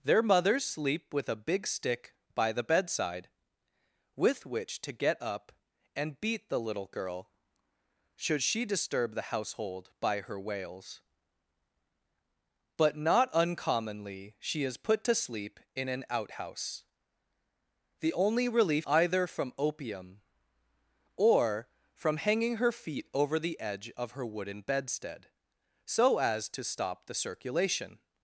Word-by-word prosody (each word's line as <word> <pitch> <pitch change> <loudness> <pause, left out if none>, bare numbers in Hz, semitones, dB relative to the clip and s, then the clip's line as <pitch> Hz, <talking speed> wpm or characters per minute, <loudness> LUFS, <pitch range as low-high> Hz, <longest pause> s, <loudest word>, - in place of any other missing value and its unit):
Their 220 - +6
mothers 200 +5 +5
sleep 150 +2 -2
with 145 -2 -1
a - - +1
big 170 - -1
stick 120 - -2 0.2
by 110 0 +2
the 120 - -1
bedside, 115 - +1 0.9
with - - +2
which - - -4
to - - -5
get - - +1
up - - -6 0.4
and 145 -1 -3
beat 220 0 -2
the - - +1
little 105 -4 -4
girl 90 -1 -6 0.9
should 150 -3 +1
she 230 +2 +3
disturb 125 - 0
the - - -5
household 95 -3 -5
by 105 -1 +1
her 100 - -8
wails; 95 -2 -8 1.7
but 155 -2 +4
not 170 +12 +5
uncommonly 105 - -1
she 150 - -1
is 130 -3 -3
put 220 0 +2
to 235 - +5
sleep 105 - -3 0.2
in 130 0 -2
an 130 +1 -3
outhouse. 120 -4 -5 1.1
The 160 +1 +1
only 225 +7 +3
relief 185 -10 +3
either 175 +5 +5
from 135 -7 -4
opium, 110 - -4 0.9
or 120 - +4 0.2
from 155 -1 0
hanging 225 +7 +2
her 240 +1 +3
feet 160 - -7
over 145 +3 +2
the 165 +1 -3
edge 105 +2 -6
of 120 +2 -6
her 130 - -3
wooden 105 -2 -7
bedstead, 135 +3 -3 0.6
so - - +5
as 110 -1 +1
to - - -7
stop - - -3
the - - -9
circulation. - - -1
135 Hz, 135 wpm, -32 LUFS, 105-175 Hz, 1.7 s, Their